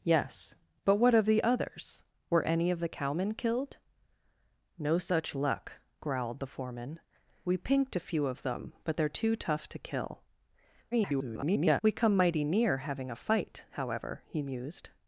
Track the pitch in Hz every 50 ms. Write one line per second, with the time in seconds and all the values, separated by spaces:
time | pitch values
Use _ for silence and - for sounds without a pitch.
0 | _ 170 165 147 - - - - - - - _ _ _ _ _ _ 196 202 208
1 | 233 247 233 226 202 214 220 214 - 233 254 202 - - - - - - - -
2 | _ _ _ _ _ _ 170 165 - - 165 165 170 180 175 165 170 165 - -
3 | 147 139 147 170 190 208 220 - - 226 233 247 277 - - _ _ _ _ _
4 | _ _ _ _ _ _ _ _ _ _ _ _ _ _ _ - 151 147 165 180
5 | - - 185 160 - - - 135 143 139 110 - _ - - - _ _ _ _
6 | - 151 135 127 123 117 127 135 135 131 - - 131 127 120 120 120 139 160 -
7 | _ _ _ _ _ _ _ _ _ 180 185 175 - - 277 277 269 - - 175
8 | - - - 151 143 135 127 - - 135 117 76 - - - - _ - 156 -
9 | 156 147 - - - 220 226 220 - - 151 151 - - - - - - - 131
10 | - - - - _ _ _ _ _ _ _ _ _ _ _ - _ _ 233 240
11 | 208 139 143 135 135 120 113 - - 156 196 - 160 160 143 - - 220 - -
12 | - 214 202 190 180 175 156 151 147 147 170 214 240 202 135 135 123 143 139 139
13 | 131 131 120 - - - 220 214 - - - - - _ - - 131 123 113 117
14 | - - - - _ _ - 151 143 139 131 123 123 143 - - - - _ _
15 | _